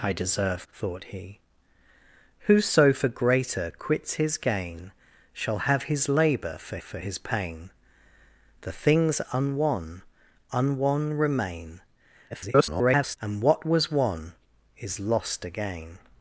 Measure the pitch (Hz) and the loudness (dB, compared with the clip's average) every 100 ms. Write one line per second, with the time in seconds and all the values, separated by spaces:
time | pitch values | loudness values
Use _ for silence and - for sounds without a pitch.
0 | 101 90 92 - 98 90 - - 101 90 | -2 -2 -2 0 0 -2 -8 -8 -6 -6
1 | - 98 92 101 _ _ _ _ _ _ | -10 -12 -12 -18 _ _ _ _ _ _
2 | _ _ _ _ - 208 - - 143 135 | _ _ _ _ 4 4 6 6 6 6
3 | 127 - 123 131 127 - 85 - - 156 | 0 2 2 2 0 -4 -6 -8 -2 -2
4 | - - 156 - - 101 87 82 92 _ | -2 -2 -2 0 -2 -2 -4 -10 -14 _
5 | _ _ _ - - 104 127 139 - 147 | _ _ _ -8 -4 -2 0 0 0 -2
6 | 139 143 160 131 85 80 - 92 - 92 | 2 2 4 2 -4 -8 -10 -10 -8 -8
7 | 98 92 - 110 90 80 85 _ _ _ | -6 -8 -4 -4 -4 -8 -16 _ _ _
8 | _ _ _ _ _ _ - - 147 160 | _ _ _ _ _ _ -12 0 4 4
9 | 160 147 - 131 139 139 151 110 80 90 | 4 0 -2 -2 0 0 0 0 -4 -12
10 | - _ _ _ _ 123 139 135 139 143 | -18 _ _ _ _ 0 0 2 0 0
11 | 151 151 151 135 95 85 82 85 _ _ | -2 0 0 0 -2 -6 -12 -16 _ _
12 | _ _ _ - 101 135 - 82 123 139 | _ _ _ -12 4 4 4 2 4 4
13 | 135 - 107 104 123 160 160 165 156 147 | 2 -4 -4 2 4 4 2 0 2 2
14 | 120 85 80 - _ _ _ - 98 90 | 2 0 -8 -16 _ _ _ -12 -10 -6
15 | 101 113 - - 87 87 104 85 80 87 | 0 0 -2 -8 -8 -6 -6 -6 -12 -18
16 | _ - | _ -20